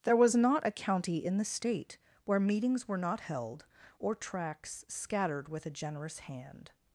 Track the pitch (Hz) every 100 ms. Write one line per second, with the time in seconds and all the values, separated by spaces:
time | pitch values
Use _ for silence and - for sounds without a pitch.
0 | - 233 240 240 247 302 214 - - 190
1 | 175 165 170 196 214 - 233 185 - -
2 | _ _ - 202 196 208 247 254 - 190
3 | 180 220 - 143 113 139 - _ - _
4 | 196 220 - 185 165 151 - - - -
5 | - 208 180 143 147 156 160 143 156 147
6 | 156 - - 131 127 - - _ _